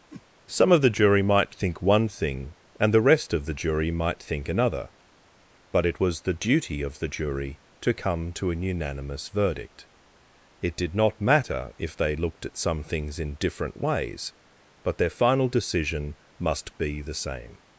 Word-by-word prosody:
Some - - +5
of 170 -4 +9
the 130 - +7
jury 105 -2 +5
might 100 0 +4
think 90 -4 -3
one 105 +4 +4
thing 70 -5 -5 0.2
and 105 0 +4
the 110 0 +6
rest 155 - +5
of 70 - -2
the 80 - -4
jury 80 +2 -1
might 85 +1 -1
think 70 -2 -6
another. - - 0 0.8
But 85 - +3
it 85 - -1
was 90 -5 +1
the 95 +4 -1
duty 105 - 0
of 70 0 -7
the - - -2
jury 70 -2 -5 0.2
to - - +2
come 85 0 -3
to 90 0 -2
an 85 0 -4
unanimous 70 -5 -5
verdict. 100 -5 -3 0.7
It 85 -1 -3
did 90 -2 -3
not 110 +1 +2
matter 135 +4 +2
if - - -6
they 75 0 +1
looked 80 +1 -5
at - - -9
some 80 -3 0
things 75 -1 -5
in 75 -3 -6
different - - -3
ways, - - -3 0.5
but - - -2
their - - +3
final 130 +1 +3
decision 80 - -1 0.2
must - - -3
be 75 0 -3
the 75 0 -9
same. 65 -3 -5
85 Hz, 175 wpm, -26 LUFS, 75-100 Hz, 0.8 s, of